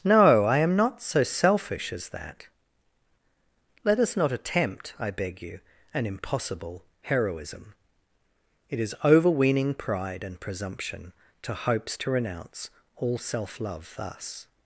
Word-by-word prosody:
No, 195 - +8
I 125 - +4
am 165 +4 +3
not 235 +4 +2
so - - +2
selfish 195 +3 +1
as - - -8
that. - - -13 1.4
Let 210 0 +3
us 235 -3 +2
not 150 -7 +2
attempt, 160 +6 -2
I 105 -3 -3
beg 95 -2 -6
you, 85 -1 -12 0.3
an - - -1
impossible 90 -3 -6 0.2
heroism; 80 +7 -3 1.0
it - - -5
is 110 -2 -3
overweening 140 -4 +5
pride 95 -7 -5
and 90 -2 -10
presumption 95 -2 -8 0.3
to - - -5
hopes - - -2
to 135 - -3
renounce 110 -10 -4 0.3
all 120 -1 -2
self 110 -3 -6
love 90 -7 -8
thus. - - -9
115 Hz, 130 wpm, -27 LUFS, -, 1.4 s, No